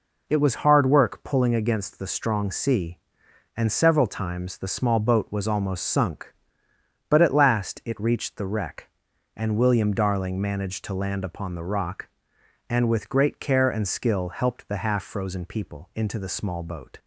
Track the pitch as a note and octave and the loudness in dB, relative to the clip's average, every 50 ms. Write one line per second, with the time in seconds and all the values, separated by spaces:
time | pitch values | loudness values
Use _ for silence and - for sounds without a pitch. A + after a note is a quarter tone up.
0 | _ _ _ _ _ _ D3+ D3+ C#3+ C#3 - - - D3+ D3 D3 C3 C3 C#3 D3 | _ _ _ _ _ _ 0 2 2 2 0 2 4 6 6 6 6 6 6 6
1 | B2 G#2 - - _ - - C3 B2+ A#2+ A#2+ A#2 G#2+ A#2 A2+ G#2+ G2 - - _ | 4 4 0 -10 _ -2 0 2 2 2 2 2 2 0 0 0 -4 -8 -10 _
2 | G2 F#2 - - - A#2 A2 G#2 G2+ F#2+ - - - C#3+ C3 G2+ F2 E2 F2 _ | -8 -8 -6 -4 -2 0 0 0 0 -2 -4 -2 0 0 2 2 0 -4 -8 _
3 | _ _ _ _ _ _ _ _ _ _ _ - A2+ A2 - - E3 E3 D#3+ D3+ | _ _ _ _ _ _ _ _ _ _ _ -2 -2 0 0 4 4 4 4 4
4 | B2+ G#2+ - - G2 F2 F2+ F2+ F2+ F#2 - - - F#2+ - - B2+ A#2+ A#2 A2+ | 2 0 0 -4 -4 -4 -2 -4 -4 -6 -6 -6 -6 -6 -4 -2 0 2 2 2
5 | G#2+ A#2 A#2+ A2 F#2+ _ - G#2 F#2 G#2+ G#2+ G#2 G2 F#2+ F#2+ F2+ - - - C#3+ | 4 4 2 2 2 _ -4 -4 -2 0 0 0 0 -2 -2 -4 -6 -2 0 0
6 | A#2+ F#2 D#2 - - - _ _ _ _ _ _ _ _ _ _ _ _ _ _ | 0 0 -2 -8 -14 -20 _ _ _ _ _ _ _ _ _ _ _ _ _ _
7 | _ _ D3 D#3 E3+ D#3 C#3 D3 C#3+ C3 A#2 G#2 G2 - - - _ A#2 A2 - | _ _ 4 4 4 4 4 4 4 4 4 2 -2 -8 -12 -10 _ -8 -6 -2
8 | G#2+ A2+ A#2+ A2 - - _ - G2+ F#2+ G#2 A2 F2+ C#2+ - - - _ _ _ | 0 0 0 0 -2 -10 _ -6 -6 -4 -2 -4 -4 -4 -8 -14 -20 _ _ _
9 | _ _ _ _ _ _ _ - A2 A2 G#2+ G#2+ B2 B2+ B2 A2+ G#2+ G#2 G2 G2+ | _ _ _ _ _ _ _ -4 -2 -2 2 2 4 4 4 4 2 2 2 2
10 | G#2+ G#2 G2+ G2 F#2+ F#2 F#2 F#2+ G2+ G2+ G2+ G2 G2 F#2 F#2+ - - - G2+ F#2 | 2 2 2 0 -2 -2 -2 -2 -2 -2 -2 -2 -4 -6 -6 -10 -8 -6 -4 -4
11 | G2 G2 G2 G2 F#2 F2+ - - G2+ F2+ F2+ E2+ E2+ F2+ G#2 G2+ F#2 E2+ F2+ - | -2 -2 -2 -4 -6 -6 -6 -8 -6 -6 -6 -6 -4 -4 -2 -2 -2 -4 -6 -10
12 | - _ _ _ _ _ _ _ _ _ _ _ _ _ A#2 B2 A#2+ A2+ A#2 G#2+ | -14 _ _ _ _ _ _ _ _ _ _ _ _ _ 0 2 2 2 2 0
13 | - _ - C3 C#3+ D3 - _ - - C3+ C3 C3 B2+ - A2 G#2 F#2+ - - | -2 _ 0 2 2 2 0 _ -4 0 2 2 2 2 0 -2 -4 -4 -6 -2
14 | - A#2 G#2 F#2+ F2+ F2 - - B2+ B2+ - - - _ G#2 F2+ F#2 A2 G#2 G2 | -2 0 0 0 -2 -6 -4 -2 -2 -2 -2 -4 -10 _ -6 -4 -2 -2 -2 -2
15 | - - - G2+ F#2+ F#2+ F#2 F#2 F2 - - A2 G2 _ - D2 - _ _ A2 | -4 -6 -8 -6 -6 -4 -4 -6 -8 -6 -6 -6 -6 _ -10 -16 -16 _ _ -4
16 | A2 G#2 - G#2+ F#2+ F2+ - - - G2 F2 E2+ E2+ E2 F2 D2 B1+ - - - | -4 -2 -2 -6 -6 -6 -6 -4 -4 -4 -4 -4 -6 -6 -8 -10 -10 -14 -20 -20
17 | _ | _